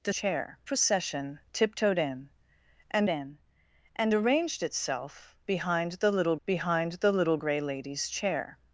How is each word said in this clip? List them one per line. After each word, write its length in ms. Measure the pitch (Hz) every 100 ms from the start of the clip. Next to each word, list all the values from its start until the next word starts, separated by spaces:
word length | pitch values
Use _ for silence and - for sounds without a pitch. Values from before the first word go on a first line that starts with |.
The 100 | -
chair 500 | - 202 156 - - -
procession 760 | 277 - 190 - 143 139 147 _
tiptoed 460 | - 214 - 208 180
in 320 | 143 131 139 _ _ _ _ _ _
and 180 | 214 208
in 300 | 156 139 147 _ _ _ _ _ -
and 160 | 220
arranged 480 | 214 220 294 339 -
itself 720 | 165 - - 127 139 - - _
behind 500 | - 185 175 170 170
the 180 | 180 208
Little 240 | 196 165 160
behind 520 | - 175 175 165 165
the 180 | 175 208
Little 240 | 196 165 156
Gray 240 | 151 147
Lady's 480 | 147 135 139 143 -
chair. 500 | - 202 151 - 151 _